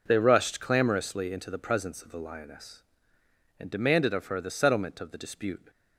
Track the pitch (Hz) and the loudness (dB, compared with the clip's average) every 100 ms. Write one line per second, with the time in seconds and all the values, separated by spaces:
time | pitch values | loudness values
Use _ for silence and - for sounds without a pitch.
0 | - 113 117 117 - - - 127 123 98 | 4 6 8 6 4 -8 0 2 4 2
1 | - 101 90 92 - 92 - 113 92 85 | -2 -4 -4 -6 -8 -10 -2 -2 -2 -12
2 | - 85 80 80 73 73 - - _ _ | -12 -10 -10 -12 -14 -18 -18 -20 _ _
3 | _ _ _ _ _ _ 98 101 127 165 | _ _ _ _ _ _ -8 -2 2 2
4 | 131 95 - 95 90 - 143 117 90 - | 2 -2 -4 -6 -6 2 4 4 -2 -8
5 | 82 80 - - 101 85 - _ _ | -12 -10 -12 -8 -8 -8 -14 _ _